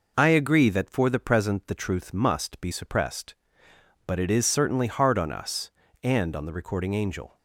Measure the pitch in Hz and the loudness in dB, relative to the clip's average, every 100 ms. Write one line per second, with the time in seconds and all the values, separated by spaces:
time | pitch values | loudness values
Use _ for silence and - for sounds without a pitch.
0 | _ - 151 160 143 156 123 95 92 - | _ 2 4 4 4 6 6 4 -2 0
1 | 127 123 - 117 104 101 - 95 - 92 | 2 0 2 2 2 -2 -4 -8 -2 -4
2 | - 92 120 76 - - 90 - - 110 | -4 -2 0 0 -6 -8 -8 -8 -4 -2
3 | 67 - - _ _ _ _ _ _ _ | -2 -6 -16 _ _ _ _ _ _ _
4 | - 90 90 113 117 - 143 127 120 - | -6 -2 0 2 2 0 0 0 -2 0
5 | 135 104 80 53 - - - _ _ _ | 0 2 -2 -6 -8 -10 -10 _ _ _
6 | 123 127 85 78 78 82 - 95 92 104 | -2 0 0 -4 -8 -10 -6 -4 -2 -2
7 | 104 78 50 _ | -2 -6 -14 _